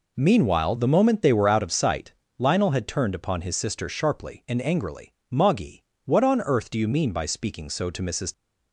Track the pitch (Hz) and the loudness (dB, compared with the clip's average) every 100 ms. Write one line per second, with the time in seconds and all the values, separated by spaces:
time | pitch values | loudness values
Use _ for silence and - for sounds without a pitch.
0 | _ - 147 233 120 82 80 117 120 160 | _ 0 4 4 4 2 0 0 2 4
1 | 226 220 147 110 101 107 92 - 131 73 | 4 4 4 4 4 2 0 -2 0 -2
2 | - _ _ - 127 180 202 135 107 147 | -6 _ _ -2 0 2 2 0 -2 -2
3 | 117 90 - 90 90 - 110 - 80 - | -2 -4 -4 -4 -4 -6 -6 -6 -8 -2
4 | 151 - 73 - - 120 143 170 92 65 | -2 -2 -10 -14 -6 -4 0 -2 -4 -10
5 | - _ _ 127 202 127 71 - _ _ | -18 _ _ 2 2 2 -8 -16 _ _
6 | - 170 262 262 143 127 - 113 107 143 | 0 2 4 2 0 -2 -2 -2 0 0
7 | 143 85 78 - 107 - 76 - 90 87 | 0 -2 -6 -4 -6 -6 -10 -6 -6 -4
8 | 90 82 90 _ _ _ _ | -6 -6 -8 _ _ _ _